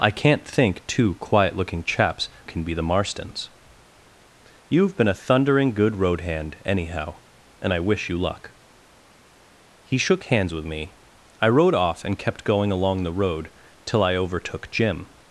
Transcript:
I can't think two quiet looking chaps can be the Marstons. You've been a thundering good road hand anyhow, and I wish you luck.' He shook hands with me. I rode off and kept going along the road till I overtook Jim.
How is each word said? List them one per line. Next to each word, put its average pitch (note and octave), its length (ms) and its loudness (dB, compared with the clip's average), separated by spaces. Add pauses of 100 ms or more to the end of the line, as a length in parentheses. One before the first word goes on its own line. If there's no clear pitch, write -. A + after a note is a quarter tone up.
I G#2+ 60 4
can't D3 340 2
think A2 440 0
two G#2+ 280 2
quiet G2+ 400 2
looking F2+ 280 -4
chaps - 440 -2 (160)
can - 200 -6
be E2 120 -4
the E2 80 -4
Marstons. - 680 -2 (1200)
You've F3+ 260 2
been A2 120 2
a F#2+ 100 2
thundering C3+ 560 2
good G#2 220 2
road F2+ 260 0
hand D#2 420 -6
anyhow, E2 520 -4 (440)
and F#2+ 140 -2
I F2 60 0
wish F#2+ 280 -2
you F2 120 -4
luck.' - 320 -6 (1300)
He - 140 -2
shook F#3 280 0
hands F#2+ 280 0
with D#2+ 120 -8
me. D#2 280 -8 (480)
I A2 80 4
rode E3 240 4
off F2+ 320 0
and G2 140 -4
kept - 240 -6
going G2+ 280 2
along F#2+ 320 0
the E2+ 100 -4
road E2+ 360 -2 (380)
till G#2+ 160 2
I F#2 120 2
overtook F2+ 540 -4
Jim. F2+ 380 -2 (240)